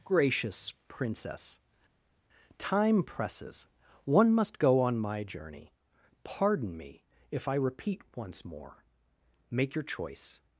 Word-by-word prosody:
"Gracious 130 Hz, -, +3 dB
Princess, -, -, -2 dB, 1.0 s
time 210 Hz, 0 st, +3 dB
presses; -, -, -4 dB, 0.4 s
one 215 Hz, +11 st, +7 dB
must 220 Hz, -2 st, +3 dB
go 130 Hz, -3 st, +6 dB
on 125 Hz, -2 st, +2 dB
my 105 Hz, -1 st, -3 dB
journey. 75 Hz, -7 st, -13 dB, 0.5 s
Pardon 165 Hz, -, 0 dB
me 70 Hz, -4 st, -15 dB, 0.3 s
if -, -, -5 dB
I 135 Hz, -, 0 dB
repeat 140 Hz, +9 st, -2 dB
once 115 Hz, -8 st, -6 dB
more: 75 Hz, -4 st, -15 dB, 0.7 s
Make 135 Hz, +4 st, 0 dB
your 155 Hz, -, -2 dB
choice." -, -, -4 dB
130 Hz, 115 wpm, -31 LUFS, -, 1.0 s, one